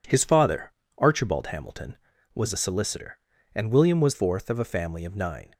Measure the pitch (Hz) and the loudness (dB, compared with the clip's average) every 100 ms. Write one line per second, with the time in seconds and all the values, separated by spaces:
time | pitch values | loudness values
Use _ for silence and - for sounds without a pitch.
0 | - 135 - 160 123 76 - _ _ - | 0 0 4 4 4 0 -8 _ _ 2
1 | 143 151 101 76 - 76 - - 62 - | 2 4 -2 -2 -4 -10 -12 -12 -14 -14
2 | _ _ _ - 110 - - 95 104 - | _ _ _ -6 -4 -2 -2 -2 -4 -6
3 | - - _ _ _ - 107 127 170 170 | -12 -18 _ _ _ -6 2 4 4 4
4 | 143 - 92 92 - 117 117 90 85 82 | 2 2 0 0 -4 -6 -4 -4 -6 -8
5 | 85 101 90 67 - | -10 -6 -6 -6 -16